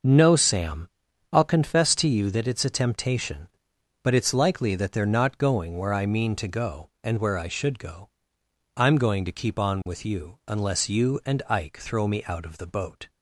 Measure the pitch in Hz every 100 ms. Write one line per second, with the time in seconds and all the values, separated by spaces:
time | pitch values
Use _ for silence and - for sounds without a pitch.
0 | 131 139 160 165 - 98 82 78 82 _
1 | _ _ _ 151 160 165 151 165 160 -
2 | 160 110 101 107 120 123 131 - 123 113
3 | 131 123 - 76 85 _ _ _ _ _
4 | 131 127 - 127 160 175 117 95 98 110
5 | 104 110 131 - 139 120 85 85 98 101
6 | 101 110 113 104 101 113 117 78 80 _
7 | - 113 107 95 85 - 143 123 85 82
8 | 101 _ _ _ _ _ _ - 127 151
9 | 120 98 90 - 113 101 101 95 92 87
10 | 107 98 78 101 - 104 101 90 - 104
11 | 123 139 - 135 - 107 78 - - 113
12 | 104 104 - 87 82 80 90 101 90 -
13 | - _